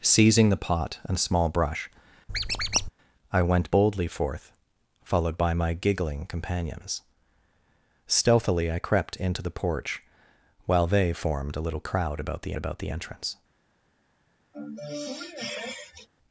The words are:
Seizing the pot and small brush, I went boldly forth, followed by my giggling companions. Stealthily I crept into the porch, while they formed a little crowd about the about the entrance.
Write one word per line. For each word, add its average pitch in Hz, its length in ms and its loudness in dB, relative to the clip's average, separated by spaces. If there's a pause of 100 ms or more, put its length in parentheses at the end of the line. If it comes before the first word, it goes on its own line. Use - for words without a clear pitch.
Seizing 110 460 8
the 98 80 4
pot - 480 -2
and 87 140 0
small 85 280 2
brush, 78 440 -2 (1400)
I 92 80 4
went 87 320 2
boldly 98 380 2
forth, - 440 -6 (520)
followed 82 340 0
by 85 160 2
my 85 200 0
giggling 85 520 -2
companions. - 760 -6 (1040)
Stealthily 90 640 4
I 82 80 -2
crept - 380 0
into 90 260 -2
the 87 80 -4
porch, - 500 -4 (640)
while 87 220 4
they 92 260 4
formed 71 420 -2
a 78 60 -2
little 80 180 -4
crowd 80 400 -2
about - 220 -6
the 80 160 -6
about 80 220 -6
the 82 140 -6
entrance. - 480 -8 (3000)